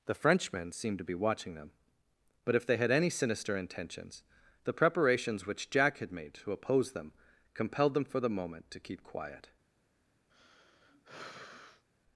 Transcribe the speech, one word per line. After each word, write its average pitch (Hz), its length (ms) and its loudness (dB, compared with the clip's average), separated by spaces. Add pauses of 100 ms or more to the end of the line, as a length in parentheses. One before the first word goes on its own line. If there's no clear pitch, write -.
The 104 80 -2
Frenchmen 95 560 2
seemed 107 260 -2
to 92 60 -6
be 87 100 -4
watching 98 400 -2
them; 76 180 -12 (720)
but 117 120 2
if 117 100 2
they 120 120 4
had 117 120 2
any 160 200 4
sinister 110 460 0
intentions, 87 680 -8 (400)
the 127 100 -2
preparations 123 720 4
which 98 240 -6
Jack 139 300 4
had 101 120 -6
made 78 240 -10
to - 160 -6
oppose 127 420 2
them 80 200 -8 (400)
compelled 143 400 2
them 139 120 0
for - 140 -2
the 123 100 2
moment 90 420 -4
to 95 80 -14
keep - 240 -10
quiet. - 480 -10 (2750)